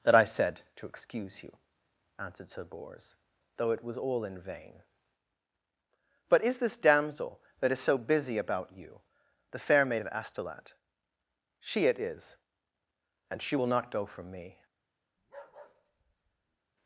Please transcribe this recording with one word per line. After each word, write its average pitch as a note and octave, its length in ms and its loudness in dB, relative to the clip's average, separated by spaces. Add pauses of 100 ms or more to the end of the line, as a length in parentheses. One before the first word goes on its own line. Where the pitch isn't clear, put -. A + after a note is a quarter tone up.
"That A#2 120 8
I A2 80 10
said F#2 380 0 (160)
to - 100 -12
excuse - 560 -10
you," - 140 -20 (600)
answered F#2 320 -12
Sir F#2+ 140 -10
Bors, E2+ 520 -16 (420)
"though A#2 120 0
it A2+ 140 0
was A#2 160 -8
all B2 260 -2
in F#2+ 140 -10
vain. F2+ 420 -12 (1500)
But E3+ 160 6
is B3+ 140 2
this A#3+ 180 -2
damsel D3 640 2 (200)
that B2+ 120 2
is C3 80 0
so C#3 200 2
busy C3 400 0
about F#2+ 320 -4
you F#2 300 -18 (500)
the B2+ 80 -10
Fair C#3+ 260 4
Maid A#2 160 -2
of G#2 80 -6
Astolat?" - 680 -8 (840)
"She - 260 0
it B2+ 140 4
is, F2 380 -8 (920)
and F#2 120 -8
she - 160 -2
will B2+ 100 2
not B2 240 2
go G#2 160 -4
from F2+ 240 -14
me!" F#2 300 -14 (2250)